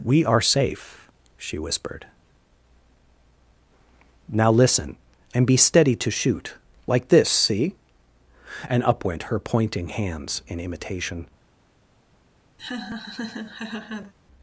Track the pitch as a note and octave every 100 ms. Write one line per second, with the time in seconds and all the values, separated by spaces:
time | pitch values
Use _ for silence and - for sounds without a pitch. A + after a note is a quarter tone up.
0 | G#2+ D3+ A2+ A#2 - C#3 C3 - - -
1 | - _ _ _ - D#2+ D#2+ - - -
2 | - _ _ _ _ _ _ _ _ _
3 | _ _ _ _ _ _ _ _ _ _
4 | _ _ - G#2+ A2+ A2+ B2+ - D2 -
5 | _ _ _ B2 B2+ C3 - E3+ D3 A#2
6 | - - C#3 F2+ - - _ _ - B2+
7 | - E3 A2 - - G2+ D#3+ - _ _
8 | _ _ _ _ - - - B2 A#2+ -
9 | G2 E2 - G#2+ - A#2 A2 G2 F2 -
10 | G2 D#2+ C#2 - - E2+ F2+ E2+ - F#2
11 | - F2 D#2+ _ _ _ _ _ _ _
12 | _ _ _ _ _ _ - B3 G#3 A3
13 | G#3 - A3+ - A3 - A3 G#3+ G#3+ G#3+
14 | G3+ _ _ _